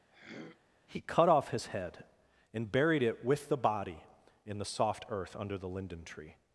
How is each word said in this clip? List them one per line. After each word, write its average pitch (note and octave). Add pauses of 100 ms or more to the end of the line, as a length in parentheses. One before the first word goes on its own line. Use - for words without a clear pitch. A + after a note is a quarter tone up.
(880)
He -
cut -
off D3+
his A#2
head F2+ (500)
and A2
buried D3+
it A2+
with C#3
the D3
body G2+ (420)
in G#2
the G2+
soft G#2+
earth F#2+
under G2+
the F#2
linden F2+
tree. D#2 (180)